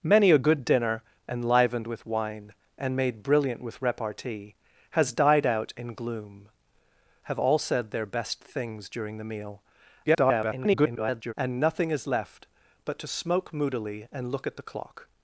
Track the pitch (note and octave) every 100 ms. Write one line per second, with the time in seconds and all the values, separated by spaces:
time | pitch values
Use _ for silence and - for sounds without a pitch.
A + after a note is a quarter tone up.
0 | D#3 G#3+ G3 D3+ B2 D3+ B2 B2+ A#2 A2+
1 | _ _ - B2 A#2+ B2 B2 A#2+ A2+ A#2
2 | A2+ A2 G#2+ G#2+ G#2 _ _ - C3+ C3
3 | C3 A2+ A#2+ D3 C#3 A#2 B2 - B2+ -
4 | A2 G#2+ B2+ G#2+ G#2 _ _ _ _ -
5 | C#3 A#2 D3 D3+ C#3 A2+ A2 - A#2+ A2+
6 | A#2 A2+ G#2 G2+ G2+ _ _ _ _ _
7 | _ _ - B2 C3 D3+ - C3 G#2+ A#2+
8 | G#2 A#2+ A2 - - C#3+ A#2+ G#2+ G2 A#2+
9 | G#2+ G#2+ A2 G#2+ G#2 G2+ _ _ _ _
10 | - D#3 C3 A#2 A2 A#2+ C3 G3 C#3+ A#2
11 | A2 A#2+ A#2 A2+ B2+ B2 D#3 - D#3+ D3+
12 | D3+ A#2+ G#2 - - _ _ _ - C#3+
13 | C#3 - E3+ F3+ - D3+ C#3+ B2 G#2+ G#2
14 | A2+ C3+ B2 B2+ C3 - - - - -
15 | - _